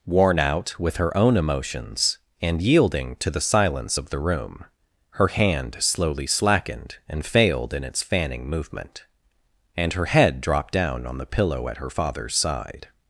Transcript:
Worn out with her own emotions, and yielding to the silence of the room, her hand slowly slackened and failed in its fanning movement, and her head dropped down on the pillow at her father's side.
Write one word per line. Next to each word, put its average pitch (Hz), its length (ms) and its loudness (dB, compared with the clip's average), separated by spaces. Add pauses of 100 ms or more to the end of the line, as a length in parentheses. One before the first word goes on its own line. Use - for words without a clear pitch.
Worn 90 340 4
out 73 400 0
with 85 180 0
her 85 180 0
own 117 220 6
emotions, 69 800 -2 (240)
and 85 200 0
yielding 92 560 2
to - 120 -4
the 73 120 -4
silence 73 560 0
of 71 140 -6
the 76 100 -4
room, 71 460 -4 (460)
her 98 160 2
hand 76 520 0
slowly 73 460 -2
slackened - 720 0 (120)
and 78 180 -6
failed 85 480 2
in 69 100 -4
its 65 180 -6
fanning 67 480 -4
movement, 73 540 -6 (720)
and 85 180 0
her 90 120 -2
head 92 360 4
dropped 76 320 -2
down 67 340 -2
on 64 120 -8
the 65 80 -8
pillow 69 420 0
at 57 100 -8
her 65 120 -8
father's 67 480 -4
side. - 520 -4 (220)